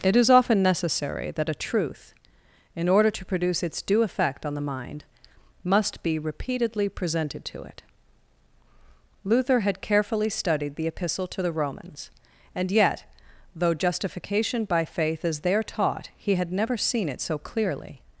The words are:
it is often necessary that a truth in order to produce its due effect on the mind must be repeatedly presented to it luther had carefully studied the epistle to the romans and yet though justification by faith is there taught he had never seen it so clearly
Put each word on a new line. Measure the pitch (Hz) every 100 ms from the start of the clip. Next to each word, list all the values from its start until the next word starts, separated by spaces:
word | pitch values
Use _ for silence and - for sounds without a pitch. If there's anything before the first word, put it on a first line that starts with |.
it | 185
is | 220 233
often | 254 247 208
necessary | 190 175 170 - 143 71 -
that | 156 151
a |
truth | 151 - 226 156 - - _ _ _ _ _ _
in | 170 175
order | 190 214
to | 208
produce | - 180 180 170
its | 170 -
due | - 208
effect | 220 - 151 - 151
on |
the | 147
mind | 147 131 120 147 - _ - - - _
must | 180 202 202 -
be | 165 160
repeatedly | 156 - - 247 233 208 202
presented | - 175 165 151 -
to | - -
it | - - _ _ _ _ _ _ _ _ _ - - - _ _
luther | 190 240 254 247
had | 202 185
carefully | - 208 208 214 214
studied | - - 151 147
the | 143 160
epistle | - 175 - 180
to | -
the | 175
romans | 160 143 - - 147 - - _ _ -
and | - 185
yet | 208 170 - - - - - -
though | 160 170
justification | 160 180 175 180 - - 208 220 240
by | 214 170
faith | 160 - 156 160
is | 170 156
there | 180 208
taught | 220 - 175 131 - _
he | -
had | 180 170
never | 185 208 240
seen | - 233 170
it | -
so | - 151
clearly | - 226 208 143 - 135 - -